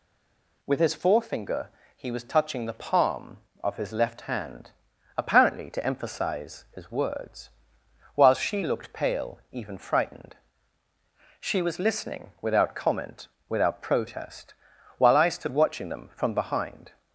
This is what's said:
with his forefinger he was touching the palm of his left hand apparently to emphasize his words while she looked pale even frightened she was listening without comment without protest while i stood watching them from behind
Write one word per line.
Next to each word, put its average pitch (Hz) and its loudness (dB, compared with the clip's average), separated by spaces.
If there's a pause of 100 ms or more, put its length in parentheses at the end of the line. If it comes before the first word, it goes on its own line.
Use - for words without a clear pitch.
(680)
with 135 2
his 160 2
forefinger 113 0 (260)
he 127 -6
was 120 -4
touching 135 0
the 113 -4
palm 95 0 (260)
of 98 -2
his 104 -6
left 113 0
hand 78 -8 (480)
apparently 185 2
to - -6
emphasize 82 -4 (100)
his 90 -14
words - -6 (640)
while 131 8
she - -2
looked 127 -4
pale 87 -2 (120)
even 101 -8
frightened - -2 (1040)
she - -2
was 170 -2
listening - -4 (100)
without 107 2
comment - -4 (220)
without 95 2
protest - -4 (440)
while 127 8
i 165 4
stood - -6
watching 139 0
them 60 -8
from 113 -2
behind 104 -4 (240)